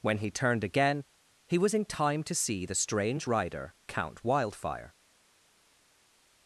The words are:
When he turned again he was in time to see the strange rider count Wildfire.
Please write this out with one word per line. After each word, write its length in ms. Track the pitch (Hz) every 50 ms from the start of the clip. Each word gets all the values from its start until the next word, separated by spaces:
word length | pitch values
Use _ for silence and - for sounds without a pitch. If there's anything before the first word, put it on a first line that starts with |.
When 160 | - 107 110
he 140 | 104 110 104
turned 320 | - - 139 123 120 113 107
again 420 | 95 - 143 139 139 143 143 139 _ _ _ _ _ _ _ _
he 100 | _ 175
was 160 | 175 190 208 214
in 120 | 214 208
time 380 | - - - 151 147 147 156 156
to 120 | - 175
see 300 | - - - 110 92 90
the 100 | 90 95
strange 520 | - - - 113 104 101 110 127 156 -
rider 480 | 127 117 110 92 82 80 73 67 76 - _ _
count 360 | - - 113 87 76 57 - -
Wildfire. 720 | 113 135 143 123 107 92 - - 82 69 58 57 60 _ _ _ _ _ _ _ _ _ _ _ _ _ _ _ _ _ _ _ _ _ _ _ _ _ _ _ _ _ _ _